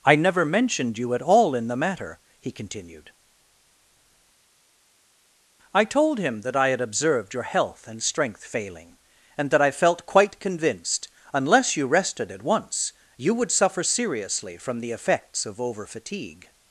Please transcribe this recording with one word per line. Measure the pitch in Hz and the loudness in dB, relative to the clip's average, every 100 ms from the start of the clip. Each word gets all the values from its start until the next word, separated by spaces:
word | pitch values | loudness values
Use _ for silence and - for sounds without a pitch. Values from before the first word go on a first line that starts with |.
"I | 139 | 8
never | 151 180 180 | 6 6 2
mentioned | 151 190 247 - 123 110 | 2 2 0 -2 -4 -2
you | 120 | -2
at | 123 | -2
all | 139 214 196 | 4 6 6
in | 127 117 | 0 -2
the | |
matter," | 123 170 185 90 - _ _ | -2 -2 -4 -10 -14 _ _
he | 131 | -12
continued. | - 104 107 85 78 - _ _ _ _ _ _ _ _ _ _ _ _ _ _ _ _ _ _ _ _ _ _ _ _ _ _ | -10 -12 -12 -14 -20 -20 _ _ _ _ _ _ _ _ _ _ _ _ _ _ _ _ _ _ _ _ _ _ _ _ _ _
"I | 190 | 2
told | 220 277 311 262 | 2 4 2 2
him | 160 110 | -2 -4
that | 120 | -2
I | 135 135 | 2 2
had | 127 | 2
observed | 123 104 156 131 98 | -2 0 2 0 -2
your | 127 | -8
health | - 185 110 - - | -2 0 0 -4 -16
and | 113 | -6
strength | - - 135 101 | -4 -2 -4 -4
failing, | - 123 101 85 85 _ _ _ _ - | -8 -8 -8 -14 -20 _ _ _ _ -6
and | 143 | 2
that | 147 | 4
I | 143 | 4
felt | - 170 170 - | 4 2 2 4
quite | 196 208 - | 4 4 0
convinced, | 196 175 156 95 - - - _ - | -6 -2 -2 -2 -4 -6 -6 _ -6
unless | 139 135 240 247 165 | -4 4 4 4 -2
you | |
rested | 131 160 92 - 98 | 0 0 0 -6 -8
at | 95 | -6
once, | 127 214 - - - _ _ | -2 -2 -2 -6 -6 _ _
you | - 139 | -4 -2
would | 233 240 | 0 0
suffer | - 196 - | 2 2 0
seriously | 160 - 240 120 95 - 98 85 | -2 -2 -2 -4 -4 -6 -8 -10
from | - 120 | -8 -6
the | 117 | -6
effects | 110 - 165 _ - | -4 0 0 _ -8
of | 113 101 | -8 -6
over | 123 107 | -6 -6
fatigue. | 98 113 - 202 104 80 - _ _ | -12 -12 -12 -10 -12 -14 -20 _ _